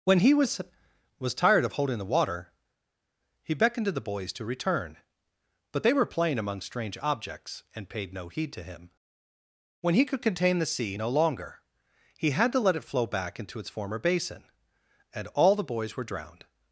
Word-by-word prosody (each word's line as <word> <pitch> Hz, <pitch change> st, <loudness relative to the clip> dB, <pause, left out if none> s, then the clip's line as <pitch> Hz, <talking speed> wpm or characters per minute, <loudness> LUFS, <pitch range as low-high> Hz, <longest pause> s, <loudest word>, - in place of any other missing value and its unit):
When 190 Hz, -1 st, +6 dB
he 260 Hz, +8 st, +8 dB
was 290 Hz, -3 st, +3 dB, 0.6 s
was -, -, -2 dB
tired -, -, +6 dB
of -, -, -2 dB
holding 135 Hz, -5 st, -1 dB
the 100 Hz, -, -6 dB
water, 85 Hz, 0 st, +1 dB, 0.9 s
he 160 Hz, -, -1 dB
beckoned 230 Hz, +4 st, +2 dB
to 200 Hz, -, +1 dB
the -, -, -3 dB
boys 100 Hz, -3 st, -5 dB
to 115 Hz, -, -9 dB
return, 130 Hz, -, -2 dB, 0.8 s
but -, -, -3 dB
they 230 Hz, -, +6 dB
were 275 Hz, -4 st, +4 dB
playing 165 Hz, -6 st, 0 dB
among 100 Hz, -3 st, -4 dB
strange 110 Hz, -4 st, -6 dB
objects 145 Hz, -7 st, -4 dB
and 105 Hz, -4 st, -10 dB
paid 100 Hz, -5 st, -6 dB
no 90 Hz, -2 st, -8 dB
heed 155 Hz, -, -5 dB
to -, -, -9 dB
him. 85 Hz, -1 st, -14 dB, 0.9 s
When 175 Hz, 0 st, +2 dB
he 270 Hz, -, +7 dB
could 270 Hz, -2 st, -4 dB
contain 180 Hz, -4 st, +2 dB
the 165 Hz, -, +1 dB
sea 110 Hz, -9 st, -2 dB
no 110 Hz, +1 st, -3 dB
longer, 150 Hz, +2 st, 0 dB, 0.6 s
he 155 Hz, -, +1 dB
had 230 Hz, -, +3 dB
to 260 Hz, -, +3 dB
let 190 Hz, -7 st, +4 dB
it 160 Hz, -, -5 dB
flow 125 Hz, -3 st, -1 dB
back 95 Hz, -3 st, -5 dB
into 110 Hz, +1 st, -9 dB
its 105 Hz, -, -8 dB
former 105 Hz, +1 st, -6 dB
basin, 175 Hz, +3 st, -1 dB, 0.6 s
and -, -, -7 dB
all 190 Hz, +3 st, +6 dB
the 205 Hz, -, -2 dB
boys 110 Hz, -, -5 dB
were 125 Hz, -, -5 dB
drowned. 95 Hz, -9 st, -9 dB
130 Hz, 195 wpm, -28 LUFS, -, 0.9 s, he